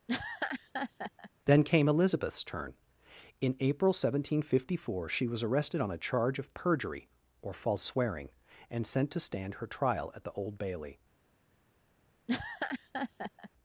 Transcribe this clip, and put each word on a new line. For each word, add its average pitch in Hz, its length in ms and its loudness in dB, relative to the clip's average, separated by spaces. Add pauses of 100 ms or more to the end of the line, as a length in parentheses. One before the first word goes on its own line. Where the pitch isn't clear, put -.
(1500)
Then 143 180 8
came 147 260 4
Elizabeth's 165 540 2
turn. 69 300 -8 (680)
In 131 180 0
April 143 320 2
seventeen 147 500 0
fifty 135 380 2
four 90 300 -4
she - 180 0
was 117 160 -2
arrested 139 380 0
on 101 100 0
a 82 60 -4
charge 127 420 0
of - 140 -12
perjury 107 540 -2 (340)
or 101 100 -6
false 104 300 0
swearing, 90 480 0 (400)
and 117 180 -2
sent 135 240 2
to 139 80 -4
stand 98 360 -2
her 110 120 -8
trial 101 480 0
at - 80 -16
the - 80 -8
Old 101 260 -6
Bailey. 82 420 -6 (2750)